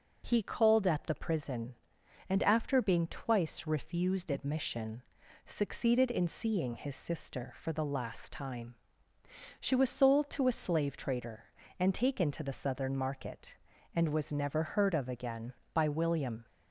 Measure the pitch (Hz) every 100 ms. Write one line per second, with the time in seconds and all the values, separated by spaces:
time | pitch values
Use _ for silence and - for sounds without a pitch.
0 | _ _ - 240 - - 220 220 190 151
1 | - - - 160 147 120 117 - _ _
2 | _ - - 190 - 226 - 262 208 175
3 | 165 - - 220 160 - 156 151 - 170
4 | 180 190 - - 139 151 - 117 110 113
5 | _ _ - - - - 202 - 233 240
6 | 254 214 175 - 226 214 127 - 143 -
7 | - 170 - 131 123 - - 156 147 139
8 | 117 - - - 135 123 117 117 _ _
9 | _ _ - - - - - 254 262 -
10 | 269 285 285 - 254 - - 165 143 -
11 | - 127 120 110 - _ - - 185 185
12 | 254 262 147 - 139 135 139 131 135 135
13 | 131 135 - - - - _ - _ -
14 | 165 156 - 147 143 156 160 - 202 165
15 | 123 123 120 113 117 - _ - 156 147
16 | 165 165 131 113 - _ _